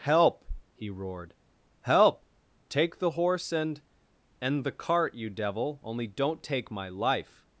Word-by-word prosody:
"Help!" 160 +3 +5 0.3
he 105 - -9
roared. 95 -3 -9 0.5
"Help! - - +6 0.4
Take 160 +4 +1
the 175 -2 +1
horse 175 +2 0
and 155 -2 -2 0.6
and 135 +2 0
the - - -2
cart, 170 0 +1
you 110 -2 -7
devil, 110 +8 -3
only 115 +1 -5
don't 140 +10 -2
take 130 -6 -4
my 95 -3 -7
life. 90 +1 -2
135 Hz, 140 wpm, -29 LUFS, 105-160 Hz, 0.6 s, Help